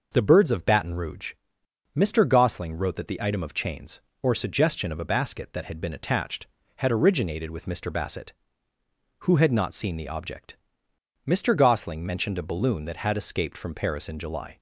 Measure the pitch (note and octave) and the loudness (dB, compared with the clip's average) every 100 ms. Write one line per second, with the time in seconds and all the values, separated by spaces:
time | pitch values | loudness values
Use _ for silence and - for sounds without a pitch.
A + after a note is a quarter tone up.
0 | _ C3 G#2+ F3+ E3+ G2+ - G#2+ F2 E2+ | _ 0 8 6 6 0 4 2 2 -4
1 | E2 F#2+ - - _ _ _ _ _ C#3 | -6 -8 -14 -14 _ _ _ _ _ 0
2 | G3 - D3+ B2 B2 - E2+ D#2+ F#2 E2+ | 2 4 4 6 4 2 -6 -2 -2 -2
3 | F2 G2 G#2 G#2 D#2 - F#2+ D2 - - | -6 -4 -2 -2 -4 -4 -6 -8 -12 -14
4 | _ _ B2+ A#2 G#2 A2 D#3 - F2+ D#2+ | _ _ 0 0 0 2 2 0 -4 -4
5 | D#2+ G#2+ C3+ - - - - E2 E2+ D#2 | -2 -2 -2 -6 -8 -8 -8 -6 -6 -8
6 | - A#2+ - - - _ _ _ C3 A2+ | -4 -4 -2 -10 -12 _ _ _ -2 4
7 | E3 E3+ F#2 D#2 D#2+ D#2+ - E2+ - D#2+ | 4 2 -2 -4 -6 -8 -4 -4 -2 -4
8 | D2+ - - _ _ _ _ _ _ _ | -4 -4 -6 _ _ _ _ _ _ _
9 | _ _ - D#3+ D#3 A2+ F2+ - G2+ E2 | _ _ 2 4 4 4 0 -2 -2 -4
10 | C#2 D#2+ - - - - _ _ _ _ | -6 -8 -8 -12 -16 -20 _ _ _ _
11 | _ _ - F3+ - E3+ C3 A#2 - D#2+ | _ _ -2 0 2 6 6 6 0 -6
12 | F2 F2+ - F#2 E2 F2+ B2+ F2 D2+ E2 | -4 -4 -2 -4 -4 -2 0 0 -4 -4
13 | G#2+ G#2 - - D#2+ - F2+ D#2+ G2 D2 | -2 0 -2 -2 -4 -4 -10 -4 -4 -2
14 | - D#2 D#2+ D#2 - - | -4 -6 -6 -6 -8 -14